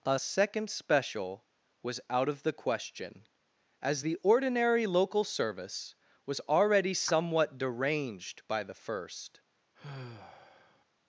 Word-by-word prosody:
A 135 0 +3
second 205 +9 0
special 120 - -1 0.4
was 125 +1 -4
out 125 +3 +1
of 140 -1 -4
the 155 - 0
question, - - -6 0.6
as 140 +1 -1
the 160 +1 -1
ordinary 235 +1 +4
local 195 +2 +2
service 110 - -4 0.3
was 140 0 -4
already 195 +4 +4
somewhat 160 -4 +2
deranged 130 -4 -3
by - - -1
the - - -11
first. - - -9
155 Hz, 110 wpm, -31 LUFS, 135-200 Hz, 0.6 s, ordinary